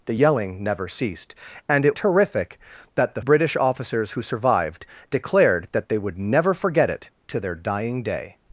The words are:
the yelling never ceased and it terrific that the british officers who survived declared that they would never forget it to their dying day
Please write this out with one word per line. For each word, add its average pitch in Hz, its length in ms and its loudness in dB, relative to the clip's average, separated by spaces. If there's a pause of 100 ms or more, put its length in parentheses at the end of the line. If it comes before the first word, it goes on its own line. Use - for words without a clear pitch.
the 113 120 -2
yelling 110 480 2
never 101 240 -4
ceased - 480 -8 (340)
and 143 160 2
it 147 120 4
terrific 175 680 0 (360)
that 127 180 0
the 117 80 -6
british 147 380 2
officers 127 540 -2
who 123 100 -6
survived 107 640 -2 (240)
declared 127 640 2
that 107 180 -2
they 110 80 0
would 98 220 -6
never 143 340 2
forget 160 380 0
it - 180 -10 (200)
to 120 120 -4
their 90 140 -6
dying 107 480 -4
day 90 340 -6 (160)